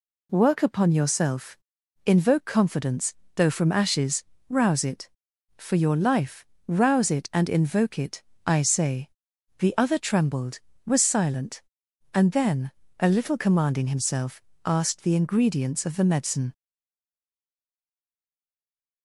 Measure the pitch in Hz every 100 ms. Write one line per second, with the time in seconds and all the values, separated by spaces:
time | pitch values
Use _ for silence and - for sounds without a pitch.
0 | _ _ _ 180 254 302 285 - 185 156
1 | 143 - 156 131 - - _ _ _ _
2 | - 185 175 302 - 220 190 156 131 127
3 | - - - - 165 - 160 196 196 -
4 | 139 - _ - _ 262 220 147 139 -
5 | - _ _ _ _ _ - 180 156 151
6 | 214 254 135 - _ _ - 175 247 269
7 | 220 143 - 175 175 170 156 202 226 -
8 | 135 - _ - - 160 139 - 151 131
9 | 139 _ _ _ _ _ 185 - 254 311
10 | - 190 151 131 127 - - - - 254
11 | - 220 165 131 131 - _ _ _ _
12 | _ 190 190 277 247 135 131 _ - -
13 | 180 196 247 294 202 175 151 135 131 139
14 | - 135 127 - _ - - 165 165 -
15 | 175 170 170 208 240 147 131 147 170 165
16 | 185 156 - 139 127 - _ _ _ _
17 | _ _ _ _ _ _ _ _ _ _
18 | _ _ _ _ _ _ _ _ _ _